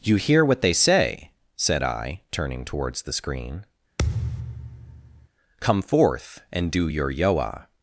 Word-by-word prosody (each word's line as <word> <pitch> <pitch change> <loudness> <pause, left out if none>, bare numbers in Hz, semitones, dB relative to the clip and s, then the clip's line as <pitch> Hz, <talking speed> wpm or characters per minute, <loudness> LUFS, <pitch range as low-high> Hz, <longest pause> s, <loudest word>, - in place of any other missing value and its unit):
"You 110 - +4
hear 150 +10 +5
what 130 -4 +2
they 90 - +4
say," - - +4 0.3
said - - +1
I, - - -5
turning 65 -3 -5
towards 65 -3 -5
the - - -8
screen, 70 - -6 1.9
"come 100 - +2
forth 95 - +1
and 85 -2 -3
do 90 -3 +1
your 75 -3 -2
yoa." 65 - -1
85 Hz, 130 wpm, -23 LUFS, 70-100 Hz, 1.9 s, hear